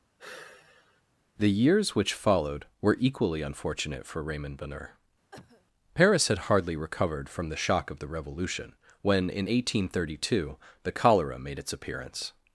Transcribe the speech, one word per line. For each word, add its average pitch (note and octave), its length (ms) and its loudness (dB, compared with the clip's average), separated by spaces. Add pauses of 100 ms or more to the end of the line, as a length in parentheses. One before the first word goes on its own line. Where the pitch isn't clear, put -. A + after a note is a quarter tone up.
(1400)
The G#2 120 4
years D#3 440 4
which G2+ 200 2
followed D2+ 500 2 (160)
were G#2 180 4
equally G#2 440 0
unfortunate D2 640 -6
for D#2+ 160 -8
Raymond D2 340 -6
Bonheur: C#2 360 -10 (1000)
Paris F#3 340 6
had G2 220 0
hardly F2 260 2
recovered D#2 540 -2
from E2+ 180 -4
the D#2 80 -6
shock F2+ 340 0
of D2+ 80 -10
the - 80 -8
Revolution, D#2+ 680 -6 (260)
when F#2+ 300 2
in G2 180 -4
eighteen A2+ 420 2
thirty E2 460 -2
two D2+ 220 -2 (260)
the F#2 80 -2
cholera E2 480 4
made C2+ 220 -8
its - 120 -8
appearance. - 600 -10 (240)